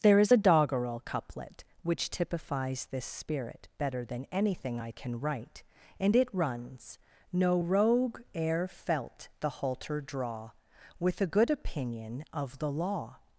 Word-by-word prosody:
There 205 -1 +10
is 210 +4 +8
a 250 - +11
doggerel 145 - +5
couplet - - -7 0.2
which 170 0 0
typifies 140 -7 -3
this 130 -2 -5
spirit 135 -7 -6
better 130 -4 -2
than 125 +2 -7
anything 185 - 0
I 115 0 -6
can 120 +1 -6
write, 145 -1 -5 0.4
and 200 +3 +4
it 250 0 +6
runs: 130 - -4 0.3
No 180 0 +4
rogue 220 +8 +3 0.2
e'er 165 +2 0
felt 160 -7 -4
the 150 - 0
halter 140 +3 -2
draw, 120 -6 -6 0.5
With 180 +2 0
a 195 - +4
good 210 +7 +5
opinion 125 - -4
of 140 -3 -5
the 150 -1 -1
law. 175 +8 -3
150 Hz, 145 wpm, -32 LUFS, 125-180 Hz, 0.5 s, a